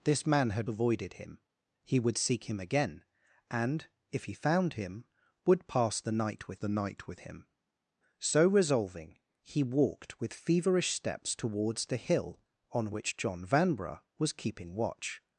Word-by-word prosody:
This 150 Hz, -3 st, +3 dB
man 145 Hz, -6 st, +4 dB
had 115 Hz, +4 st, -3 dB
avoided 110 Hz, -4 st, 0 dB
him. -, -, -15 dB, 0.4 s
He 130 Hz, -, +2 dB
would 120 Hz, -1 st, +1 dB
seek 120 Hz, -4 st, +2 dB
him 105 Hz, -3 st, -5 dB
again, 140 Hz, +11 st, -1 dB, 0.5 s
and, 125 Hz, +7 st, -1 dB, 0.3 s
if -, -, -4 dB
he 100 Hz, -, -8 dB
found 165 Hz, -, +2 dB
him, 105 Hz, +2 st, -8 dB, 0.4 s
would 185 Hz, 0 st, +5 dB
pass 115 Hz, -5 st, +2 dB
the 115 Hz, -, -4 dB
night 110 Hz, -2 st, -2 dB
with 95 Hz, +1 st, -11 dB
the 105 Hz, +2 st, -5 dB
night 105 Hz, -2 st, -3 dB
with -, -, -12 dB
him. -, -, -15 dB, 0.7 s
So 155 Hz, +3 st, +6 dB
resolving, 120 Hz, -, +2 dB, 0.2 s
he 145 Hz, -, 0 dB
walked 135 Hz, 0 st, 0 dB
with 115 Hz, -, -5 dB
feverish 175 Hz, +1 st, +3 dB
steps -, -, -2 dB
towards 110 Hz, -1 st, -2 dB
the -, -, -2 dB
hill -, -, -1 dB, 0.3 s
on 115 Hz, -4 st, -2 dB
which 105 Hz, +1 st, -3 dB
John 90 Hz, -1 st, -4 dB
Vanbrugh 150 Hz, -, +2 dB, 0.2 s
was 155 Hz, -1 st, +1 dB
keeping 90 Hz, -6 st, -8 dB
watch. 115 Hz, +1 st, -4 dB
115 Hz, 160 wpm, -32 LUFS, 105-150 Hz, 0.7 s, So